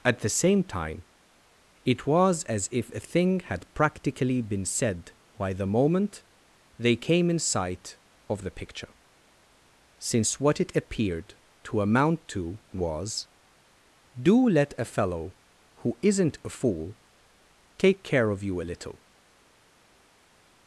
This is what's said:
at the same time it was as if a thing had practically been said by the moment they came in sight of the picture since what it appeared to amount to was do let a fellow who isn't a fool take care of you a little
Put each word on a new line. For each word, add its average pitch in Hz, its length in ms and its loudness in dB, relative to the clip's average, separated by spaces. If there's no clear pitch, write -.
at 123 160 2
the 110 100 -2
same 170 340 2
time 80 400 -6
it - 220 0
was 170 380 2
as 110 260 -2
if 120 220 -4
a 107 60 -8
thing 180 420 0
had - 320 -10
practically 131 680 0
been 101 240 -4
said 92 460 -4
by 95 160 -4
the 95 140 -2
moment 156 560 2
they 120 180 4
came 175 340 2
in 170 100 0
sight - 580 -4
of 101 140 -4
the 92 80 -6
picture - 380 -14
since - 400 0
what 143 200 2
it - 160 -4
appeared 92 600 -4
to 107 180 -2
amount 131 480 2
to 90 300 -6
was 87 540 -6
do 226 300 6
let 147 280 2
a 120 80 -2
fellow 90 480 -4
who - 240 -4
isn't 190 420 2
a 110 60 -10
fool 92 460 -2
take 190 260 4
care 120 260 2
of 98 140 -2
you 90 180 -4
a - 20 -6
little - 380 -10